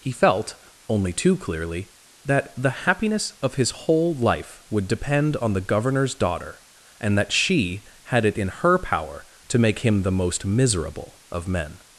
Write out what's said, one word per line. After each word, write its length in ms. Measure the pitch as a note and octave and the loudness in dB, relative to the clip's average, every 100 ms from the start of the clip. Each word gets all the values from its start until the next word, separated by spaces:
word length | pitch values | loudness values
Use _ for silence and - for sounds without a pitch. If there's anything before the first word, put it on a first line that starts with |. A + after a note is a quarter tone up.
He 100 | C3+ | -8
felt, 440 | - F#3 G2 - - - - - | 2 4 4 -2 -12 -20 -20 0
only 240 | G#2+ F#2 | 0 2
too 240 | F2 F3+ F#3 | 2 2 2
clearly, 560 | - D#2+ E2 E2+ G2 - - - | -2 -4 -4 -6 -10 -18 -20 -12
that 280 | C3+ C#3 - - | 0 0 -2 -4
the 140 | C3 | -4
happiness 640 | - - F3+ G#3+ G#3+ - - | 0 -2 0 0 -2 -4 -4
of 140 | C3 | -4
his 160 | - A#2+ | 0 -2
whole 440 | - - D#3+ E3+ | -2 0 2 2
life 480 | C#3+ A2+ D#2+ - - - | 2 2 0 -4 -18 -4
would 160 | G#2+ F#2+ | -4 -2
depend 500 | D3+ - C#3+ D3+ D3 | -4 0 2 2 0
on 160 | A2+ | 0
the 80 | F#2+ | -2
governor's 540 | F#2 G#2+ B2+ C3+ C3+ | 0 0 2 0 -2
daughter, 480 | - F#2+ E2 D2 - - - - - | 0 -2 -2 -8 -16 -20 -20 -20 -6
and 180 | G#2+ G2+ | 0 2
that 140 | G2+ | 2
she 540 | - - F3+ F2+ G2 - - | 0 2 2 0 -4 -12 -20
had 200 | - B2 | -2 2
it 120 | A2 G#2+ | 2 0
in 100 | F#2+ | -4
her 320 | - F3 F3+ | 0 2 2
power 480 | - D#2+ D#2 C#2+ - - - | 0 -4 -4 -12 -18 -20 -2
to 100 | B2 | 2
make 220 | A2+ G#2 | 2 2
him 220 | A#2+ G#2 | 0 2
the 80 | F#2+ | 2
most 360 | F#2 F2+ - G2 | 0 0 -2 -2
miserable 720 | A2 C3 F#2+ - - - - - | 2 2 0 -4 -10 -16 -20 -10
of 180 | F2 F2 | -8 -4
men. 320 | F2+ D2+ F2+ - | -4 -4 -12 -20